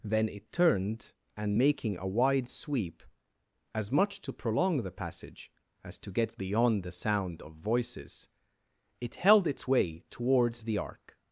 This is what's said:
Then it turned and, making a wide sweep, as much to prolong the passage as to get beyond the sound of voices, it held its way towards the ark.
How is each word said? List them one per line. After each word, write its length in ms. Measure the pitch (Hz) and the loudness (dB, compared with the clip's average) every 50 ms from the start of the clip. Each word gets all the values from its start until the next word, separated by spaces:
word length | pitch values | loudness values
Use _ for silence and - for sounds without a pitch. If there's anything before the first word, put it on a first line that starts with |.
| - | -2
Then 240 | 107 107 110 110 107 | 0 2 2 2 0
it 220 | 82 104 _ _ | -2 -8 _ _
turned 600 | - - 175 165 117 92 95 101 113 117 - - _ _ _ _ _ | 0 2 4 4 4 2 0 -2 -4 -4 -10 -20 _ _ _ _ _
and, 220 | - 107 104 104 107 | -4 -2 0 2 4
making 400 | 131 147 143 - - 110 98 - | 4 4 2 2 -2 -2 -2 -2
a 100 | 95 95 | -4 -2
wide 400 | 95 113 127 135 139 135 127 127 | 0 2 2 2 2 0 -2 -2
sweep, 560 | - - - - 147 127 95 82 - _ - - _ _ _ _ _ _ _ _ _ _ _ _ - | -6 -6 -4 -2 -2 -2 -2 -2 -6 _ -20 -20 _ _ _ _ _ _ _ _ _ _ _ _ -4
as 180 | 113 107 101 | -4 -2 2
much 300 | 123 160 202 202 - - | 2 2 2 2 -2 -8
to 100 | - - | -8 -8
prolong 500 | 120 - - 117 110 127 175 190 175 135 | -8 -4 -2 0 0 2 2 2 0 0
the 100 | 101 92 | -2 -4
passage 600 | - - 95 82 - - - 76 - - - - _ _ _ _ _ _ - | -6 -6 -6 -6 -6 -8 -12 -12 -14 -16 -20 -20 _ _ _ _ _ _ -12
as 140 | 98 - - | -12 -12 -8
to 120 | - 101 | -10 -4
get 280 | 92 117 117 110 - - | -2 -2 -2 -2 -2 -6
beyond 460 | 98 95 98 110 120 120 113 101 90 | -4 0 2 2 4 4 2 0 -2
the 80 | 90 | -4
sound 500 | - - - 110 104 101 95 90 85 78 | -8 -4 -2 0 0 0 0 -2 -6 -8
of 120 | - 80 80 | -10 -14 -14
voices, 720 | 78 80 104 117 123 117 - - 85 71 - - - - _ _ _ _ _ _ _ _ _ _ _ _ _ _ _ | -6 -2 0 0 0 0 -2 -6 -8 -10 -10 -10 -12 -12 _ _ _ _ _ _ _ _ _ _ _ _ _ _ _
it 160 | 123 120 - | -8 -8 -8
held 300 | - - 190 214 208 170 | 2 6 6 6 8 6
its 220 | 165 135 - - | 2 -2 -2 0
way 380 | 127 135 127 104 85 80 82 _ _ | 2 4 4 4 2 -2 -8 _ _
towards 520 | - - 120 127 135 127 120 120 117 - | -8 -4 2 4 4 4 4 2 0 -4
the 160 | 107 113 107 95 | -4 -2 0 0
ark. 400 | 76 71 - _ _ - _ _ _ _ | -2 -4 -8 _ _ -20 _ _ _ _